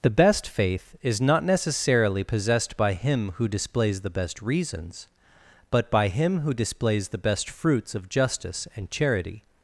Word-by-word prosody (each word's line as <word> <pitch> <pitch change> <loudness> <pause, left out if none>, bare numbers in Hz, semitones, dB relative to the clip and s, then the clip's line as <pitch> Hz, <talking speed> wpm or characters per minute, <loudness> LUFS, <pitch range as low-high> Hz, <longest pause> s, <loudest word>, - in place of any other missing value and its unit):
The 130 - +6
best 185 - +5
faith 95 -4 -2
is 120 -4 0
not 150 +5 +4
necessarily 135 - +2
possessed 115 +3 0
by 105 -3 +2
him 115 -2 -1
who 115 +5 -1
displays 105 0 -1
the 100 +1 -6
best 90 -1 -5
reasons, 115 - -4 0.6
but 120 -1 +1
by 105 -2 +4
him 165 - +1
who 150 -2 -1
displays 110 -3 -1
the - - -6
best 100 +1 -1
fruits 140 -10 -1
of 95 -3 -8
justice 130 +5 -1
and 95 -3 -9
charity. 110 - -1
110 Hz, 160 wpm, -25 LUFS, 100-135 Hz, 0.6 s, The